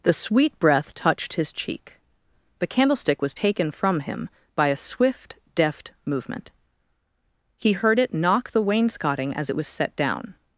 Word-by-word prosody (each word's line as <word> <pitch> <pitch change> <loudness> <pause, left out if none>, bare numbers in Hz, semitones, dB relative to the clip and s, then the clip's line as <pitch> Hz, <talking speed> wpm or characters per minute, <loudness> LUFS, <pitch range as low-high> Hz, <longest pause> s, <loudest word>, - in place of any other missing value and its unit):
The 175 - +5
sweet 255 - +2
breath 150 -5 +3
touched - - 0
his - - -2
cheek. - - -8 0.6
The - - -1
candlestick 260 - +2
was 140 0 -1
taken 180 -5 0
from 185 -2 0
him - - -7 0.3
by 150 -2 +3
a 140 - +2
swift, 255 - 0 0.2
deft 155 -3 0
movement. 140 -4 -6 1.1
He 215 -2 +3
heard 220 +5 +3
it 255 -6 +1
knock 180 +9 +1
the 225 - +3
wainscoting 180 -11 0
as 150 -2 -5
it 135 - -2
was 155 -1 -3
set - - -3
down. - - -3
175 Hz, 160 wpm, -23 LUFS, 145-225 Hz, 1.1 s, The